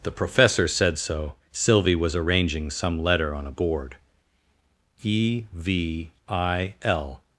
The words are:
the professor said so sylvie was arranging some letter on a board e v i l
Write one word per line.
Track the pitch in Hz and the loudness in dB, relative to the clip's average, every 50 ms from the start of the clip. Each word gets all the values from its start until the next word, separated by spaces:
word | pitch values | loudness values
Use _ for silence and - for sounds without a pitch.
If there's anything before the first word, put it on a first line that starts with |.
| - | -8
the | 82 | -8
professor | - - 95 90 - - 131 113 - - 87 | -4 -4 -6 0 6 6 6 6 6 2 0
said | 78 - - 98 87 80 | 0 2 2 2 2 2
so | - - - 82 78 78 76 - _ _ _ | -2 -6 -6 -6 -6 -6 -8 -10 _ _ _
sylvie | - - - - 113 104 90 92 87 | -8 -2 2 4 4 6 6 4 2
was | 82 85 82 78 | 2 0 0 0
arranging | 87 80 85 90 92 90 85 73 69 76 76 | -2 0 2 2 2 2 0 -2 -4 -6 -6
some | - - - 90 85 80 | -6 -4 -4 -4 -2 -2
letter | 80 87 87 82 80 73 73 | 2 2 2 2 0 -2 -4
on | 73 71 | -8 -10
a | 69 | -10
board | 67 - 87 85 80 73 67 65 - - _ _ _ _ _ _ _ _ _ _ _ _ _ _ _ _ _ _ _ _ | -4 -2 -2 -2 -2 -4 -6 -10 -16 -20 _ _ _ _ _ _ _ _ _ _ _ _ _ _ _ _ _ _ _ _
e | - 107 107 110 113 113 120 120 113 104 | -2 0 0 2 2 0 -2 -4 -6 -10
v | 90 85 80 95 95 90 85 82 80 82 80 78 _ _ _ | -14 -6 -2 -2 0 0 0 -2 -4 -6 -8 -10 _ _ _
i | - 101 90 90 90 90 90 92 92 - _ | -6 -4 -2 0 0 0 -2 -2 -4 -8 _
l | - 113 92 78 73 69 67 - _ _ _ | -2 0 0 0 -2 -8 -12 -14 _ _ _